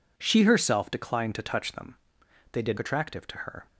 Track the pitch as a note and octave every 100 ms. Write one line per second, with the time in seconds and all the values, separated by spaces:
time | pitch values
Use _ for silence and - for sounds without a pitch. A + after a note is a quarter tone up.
0 | _ _ - A3 G#3 A3+ - G#2+ - -
1 | - A#2+ A2+ G#2+ - - - - - -
2 | _ _ _ _ _ A#2+ A2 G#2+ A2+ C#3
3 | D3+ F#2+ - - - - -